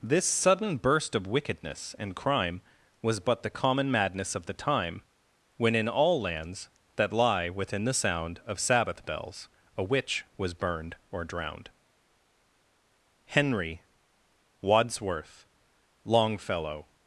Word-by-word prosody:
This 165 +6 +3
sudden 190 -2 +4
burst 150 +6 +2
of 110 -5 -1
wickedness 140 +8 -4
and 100 -3 -7
crime 95 -11 0 0.4
Was 115 -2 +1
but 115 +5 0
the 110 - -4
common 135 +2 +1
madness 95 -5 +1
of 90 -4 -7
the - - -5
time, - - -1 0.5
When 115 -1 +3
in 110 0 +3
all 165 +6 +4
lands, 85 +1 -6 0.3
that 105 -1 +2
lie 110 -7 +3
within 100 +3 -4
the 130 - +1
sound 85 -7 0
Of - - -6
Sabbath - - +3
bells, - - -8 0.3
a - - -2
Witch 130 +7 0
was 95 -3 -3
burned 85 -2 -4 0.2
or - - -5
drowned. - - -8 1.6
HENRY 105 - +1 0.8
WADSWORTH 110 +4 +1 0.6
LONGFELLOW. 105 -9 +1
110 Hz, 125 wpm, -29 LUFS, 90-130 Hz, 1.6 s, sudden